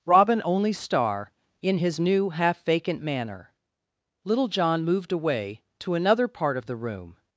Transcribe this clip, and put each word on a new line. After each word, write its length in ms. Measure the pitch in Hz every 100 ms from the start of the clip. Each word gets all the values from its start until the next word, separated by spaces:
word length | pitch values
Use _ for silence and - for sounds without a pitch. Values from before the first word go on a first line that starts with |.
Robin 380 | - 180 202 226
only 280 | 170 185 208
star 600 | 196 - 160 113 101 104 _ _ _
in 160 | 185 190
his 220 | 175 156
new 300 | 175 196 196
half 340 | 160 170 170
vacant 380 | - 165 170 156
manner. 520 | 151 135 113 95 - _ _ _ _ _ _ _
Little 240 | 185 226 254
John 360 | 190 165 165
moved 280 | 165 190 180
away 500 | 175 156 123 101 110 _ _
to 140 | -
another 340 | 170 185 226 247
part 300 | - 151 127
of 100 | 120
the 100 | 117
room. 420 | 117 98 87 85 _